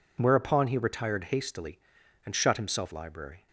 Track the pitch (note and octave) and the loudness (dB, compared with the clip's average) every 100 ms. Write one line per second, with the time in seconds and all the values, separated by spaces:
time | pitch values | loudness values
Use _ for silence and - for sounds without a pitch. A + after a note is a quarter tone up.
0 | _ - B2 C3 - D3 C3+ B2+ A2+ - | _ 0 4 4 4 2 4 0 -2 -2
1 | A2+ G#2 F2+ C3+ - - D#2+ - _ _ | -2 -2 -2 -4 -2 -8 -10 -12 _ _
2 | _ _ - - C3+ A2+ G#2 - F#2 D#2+ | _ _ -6 2 2 2 -2 -4 -4 -8
3 | D#2+ D#2 C#2+ E2 _ | -12 -12 -14 -14 _